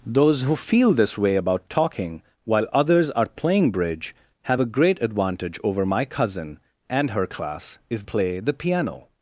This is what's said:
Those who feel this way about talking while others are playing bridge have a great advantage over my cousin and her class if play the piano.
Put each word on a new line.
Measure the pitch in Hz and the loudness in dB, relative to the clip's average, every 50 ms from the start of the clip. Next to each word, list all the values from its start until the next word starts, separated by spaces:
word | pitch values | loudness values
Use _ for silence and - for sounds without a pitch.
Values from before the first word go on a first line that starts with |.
| _ | _
Those | 117 117 135 147 151 151 135 127 | 0 2 4 4 4 4 2 0
who | 135 156 | 0 -2
feel | - - - 220 233 254 233 165 | -2 0 2 2 4 4 4 4
this | 117 107 - - | 4 2 2 2
way | - 101 98 98 | 0 0 2 2
about | 98 90 92 92 92 _ _ | 2 0 0 -2 -2 _ _
talking | - 160 160 160 - - 95 82 82 82 _ _ _ _ _ | 0 0 0 0 -2 -6 -6 -6 -8 -12 _ _ _ _ _
while | 113 110 107 110 - - | 0 0 0 0 2 0
others | 135 147 151 170 175 165 147 | 0 4 4 4 4 2 2
are | - 117 110 | 0 -2 -2
playing | - _ - - 160 190 208 185 127 | -2 _ -4 -2 0 2 4 2 2
bridge | 92 92 87 82 82 80 - - - _ _ _ _ _ _ | 2 0 -2 -2 -4 -6 -8 -14 -14 _ _ _ _ _ _
have | - 127 123 | -2 0 0
a | 131 | 0
great | 117 113 131 156 185 190 - 120 | -2 2 2 2 2 2 0 -2
advantage | 110 107 104 95 95 92 - 92 87 - - - | -2 0 0 0 0 -2 -4 -6 -8 -8 -2 -2
over | 107 95 98 95 | -2 0 0 0
my | 95 95 107 139 | 0 0 0 -2
cousin | - - - 127 104 95 92 80 76 73 - _ _ _ _ _ _ | -4 -2 -2 -2 -2 -2 -8 -8 -10 -12 -16 _ _ _ _ _ _
and | 123 135 147 131 | -2 -2 -2 0
her | 98 104 92 | -2 -2 -4
class | - - - 87 76 76 78 - - - _ _ _ | -4 -4 -8 -8 -8 -8 -10 -12 -14 -16 _ _ _
if | 117 107 | -8 -8
play | 101 - - 107 95 92 90 92 | -8 -4 -2 0 0 0 -2 -2
the | 104 135 143 | -4 -4 -4
piano. | _ - 175 180 180 160 98 - - - _ _ _ | _ -4 -2 -2 -2 -2 -4 -6 -10 -18 _ _ _